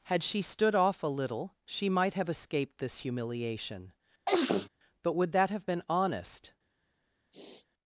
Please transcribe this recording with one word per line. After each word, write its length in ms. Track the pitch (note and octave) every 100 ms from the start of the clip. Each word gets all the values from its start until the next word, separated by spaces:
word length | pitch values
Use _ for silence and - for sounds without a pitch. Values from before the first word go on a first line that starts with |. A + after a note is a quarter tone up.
Had 180 | - F3+
she 180 | - G#3
stood 320 | F3+ - A3
off 300 | G#3 F#3 -
a 140 | D3+ C#3
little, 380 | C3 A#2 F#3 _
she 240 | - - G3
might 280 | F#3 F#3+
have 120 | F#3+ E3+
escaped 520 | D#3+ - D3 C3+ -
this 220 | B2+ -
humiliation! 920 | C3 B2 A#2 A#2+ A#2 A2 - G2 F#2 _ _ _ - F4 C#4+ G3 - _ _ _
But 100 | E3+
would 180 | E3 F3+
that 180 | F#3 F#3+
have 180 | G#3 -
been 180 | F3 -
honest? 640 | F3 F#3+ G#2 F2+ - - _ _ _ _ _ _ _ _ - - - _ _